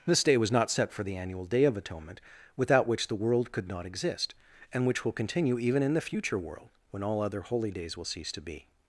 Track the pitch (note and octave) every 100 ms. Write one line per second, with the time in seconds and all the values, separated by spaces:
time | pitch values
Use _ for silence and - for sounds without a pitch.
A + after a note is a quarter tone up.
0 | - E3+ D#3 C3 G#2+ A#2+ A2 - A2 -
1 | G2+ F#2 F#2 F#2 F2+ A#2+ C#3+ G2+ - D#2+
2 | D#2+ F#2+ - - - - B2+ C3 A#2 A2+
3 | - G#2+ A2+ A#2+ A#2 - F#2 F#2 F2+ F#2
4 | F3 - - - _ - - B2 B2+ A#2+
5 | A#2+ - A2 F3 C#3+ B2 A#2+ C3+ C#3 D#3+
6 | - G#3+ - G#2 D#2+ D2 - _ _ G2
7 | G2+ G#2+ G#2 G2+ - A#2+ A2 F2+ E2 F2
8 | E2 D#2+ D2+ - D#2+ D2 _ _